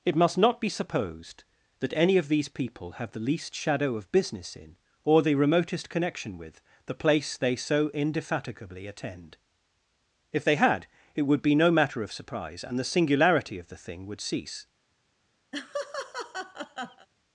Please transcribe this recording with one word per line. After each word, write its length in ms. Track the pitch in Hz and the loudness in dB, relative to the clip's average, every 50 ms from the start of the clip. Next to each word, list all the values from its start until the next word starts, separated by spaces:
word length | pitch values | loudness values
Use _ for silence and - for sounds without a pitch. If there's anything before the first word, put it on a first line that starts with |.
| _ | _
It 120 | 185 143 | 0 4
must 220 | 156 175 160 - | 4 4 4 4
not 220 | 180 196 247 233 - | 4 4 4 4 2
be 100 | - 202 | -4 -6
supposed 720 | - - - - - 143 107 87 80 82 82 - - - _ _ _ _ _ _ _ _ | -4 -6 -6 -2 -2 -2 -2 -2 -6 -12 -16 -18 -20 -20 _ _ _ _ _ _ _ _
that 140 | 131 127 - | -6 -4 2
any 240 | 156 165 185 196 | 2 4 6 4
of 100 | 185 156 | 2 2
these 220 | 139 156 151 139 - | 2 0 0 0 -2
people 440 | _ - 135 113 _ - 92 90 92 | _ -6 -6 -6 _ -10 -12 -12 -8
have 180 | - 120 110 | -10 -10 -8
the 80 | - 113 | -6 -6
least 340 | 110 127 160 165 - - - | -2 -2 -2 -2 -4 -10 -12
shadow 420 | - - 165 143 131 147 135 120 | -6 -2 0 0 0 0 -2 -2
of 160 | 107 98 _ | -4 -6 _
business 440 | - 190 190 - - 95 85 - - | 2 2 2 2 -8 -10 -12 -14 -16
in, 220 | 90 80 80 85 _ _ _ _ _ _ | -16 -18 -20 -20 _ _ _ _ _ _
or 180 | 147 156 160 | 6 6 6
the 140 | 151 160 147 | 6 6 2
remotest 540 | 139 147 147 160 175 170 - 190 165 - - | 4 4 4 4 2 2 0 -6 -8 -8 -4
connection 480 | - 170 170 175 - - - 113 92 | -4 -2 -2 -2 -6 -8 -10 -10 -10
with, 240 | 82 82 80 _ _ _ _ _ _ _ | -10 -12 -16 _ _ _ _ _ _ _
the 80 | - 127 | -12 -10
place 440 | _ - 160 151 156 139 - - | _ 2 2 2 2 0 -4 -6
they 180 | - 139 123 123 | -2 -2 -2 -2
so 340 | 117 - - 151 147 151 147 | -2 -2 0 0 0 0 0
indefatigably 960 | - 147 147 156 147 165 143 - 170 135 - - 107 - 110 92 92 92 95 | -2 -2 -2 0 -2 -4 -4 -4 -4 -4 -4 -8 -12 -12 -14 -14 -14 -12 -12
attend. 500 | 101 101 - - 113 92 90 85 78 - _ _ _ _ _ _ _ _ _ _ _ _ _ _ _ _ _ _ _ | -12 -12 -10 -10 -10 -10 -12 -16 -20 -20 _ _ _ _ _ _ _ _ _ _ _ _ _ _ _ _ _ _ _
If 120 | - 151 - | -4 0 2
they 120 | 160 147 | 2 4
had, 320 | 147 226 220 - 92 - _ _ _ _ _ _ | 4 4 2 2 0 -4 _ _ _ _ _ _
it 80 | 160 147 | -2 2
would 180 | 135 147 139 | 2 2 4
be 140 | - 147 147 | 4 4 4
no 160 | 147 160 175 | 6 6 6
matter 300 | 170 165 147 131 - 123 | 6 4 2 2 0 -6
of 120 | 104 95 - | -6 -6 -8
surprise, 500 | - - - 127 107 87 78 - 87 - | -14 -12 -10 -10 -10 -8 -10 -12 -12 -10
and 160 | - 123 127 | -6 -4 -4
the 40 | 127 | -4
singularity 760 | - - 185 170 139 143 135 156 180 175 139 - - 110 | 0 2 2 4 4 4 6 6 6 6 4 2 -2 -10
of 100 | 90 85 | -10 -10
the 100 | _ 87 | _ -16
thing 280 | - - - 85 87 95 | -14 -12 -12 -12 -10 -10
would 140 | 98 104 - | -12 -10 -10
cease. 460 | - - - 120 73 - - - - _ _ _ _ _ _ _ _ _ _ _ _ _ _ _ _ _ - 285 262 - - 571 554 - - 571 - - - 508 - - - 381 370 381 - - 294 - _ 262 247 - - _ - _ _ _ _ _ | -6 -6 -6 -6 -6 -8 -14 -16 -18 _ _ _ _ _ _ _ _ _ _ _ _ _ _ _ _ _ -12 -12 -12 -8 -10 -10 -8 -8 -10 -12 -12 -10 -12 -12 -12 -10 -12 -12 -12 -12 -14 -16 -16 -14 _ -12 -12 -12 -14 _ -20 _ _ _ _ _